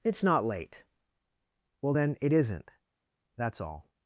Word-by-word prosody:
"IT'S 220 -2 +1
NOT 165 - +5
LATE? 115 -4 -6 1.0
"Well, 140 +1 0
then, 145 0 +2
it 145 +1 +2
isn't, 120 - +2 0.7
that's 115 -2 -3
all. 80 -2 -10
140 Hz, 135 wpm, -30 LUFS, 110-155 Hz, 1.0 s, NOT